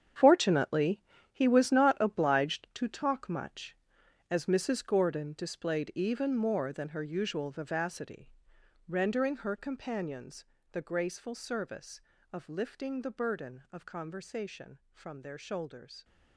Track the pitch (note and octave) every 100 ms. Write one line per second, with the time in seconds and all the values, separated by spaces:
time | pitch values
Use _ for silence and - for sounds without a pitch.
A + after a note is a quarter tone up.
0 | _ - C4+ F4 - D3+ - D3+ D3+ G3+
1 | _ - _ _ B3+ B3 B3+ C4 C#4 -
2 | G#3+ - D3+ C#3 D3 - - - A#3+ -
3 | C#4+ C4 - D#3+ - - - _ _ _
4 | _ _ _ F3 - F#3 - B3+ - G3
5 | F3+ D3+ D3 D3+ E3+ - E3+ D#3 D3+ -
6 | G3 A#3+ C#4 B3+ A3 G3+ C3+ C#3+ D3 D#3
7 | D3+ E3+ G#3+ E3 C#3+ C#3 D3 D#3+ E3+ -
8 | - - - - _ - _ _ - F3+
9 | F#3+ B3 C4+ C#4 G#3 G3+ C#4 C4 - A3
10 | E3 C3 B2+ - - _ _ F3 - F3
11 | F3 - A#3+ A#3 - A#3 F3+ - - -
12 | _ _ _ F3 - D#3+ A#3+ - C4+ C4+
13 | B3+ A3 A#3 F#3+ C3+ B2+ _ F3 - F3
14 | D#3+ F#3+ - A#3 G3+ - - C3+ _ _
15 | E3+ C#3+ C#3 D3 - G3 D#3 B2 - -
16 | _ _ _